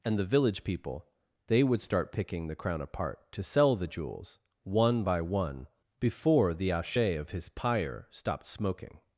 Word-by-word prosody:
And 110 -2 +1
the 100 - 0
village 110 -3 +3
people 90 -3 -6 0.4
they 115 +4 +6
would 125 -5 +3
start - - 0
picking 85 -2 -4
the 80 - -7
Crown 85 -2 -3
apart 70 - -7
to 100 - -6
sell 140 +4 +5
the 90 -5 -4
jewels, - - -9 0.2
one 115 +3 +3
by 90 -3 +1
one, 85 -7 -3 0.3
before 120 - +4
the 95 +3 -1
ashe 85 +6 -2
of 90 -11 +1
his 90 0 -5
pyre 120 -7 -2
stopped - - -5
smoking. 95 -3 -5
95 Hz, 170 wpm, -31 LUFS, 85-115 Hz, 0.4 s, they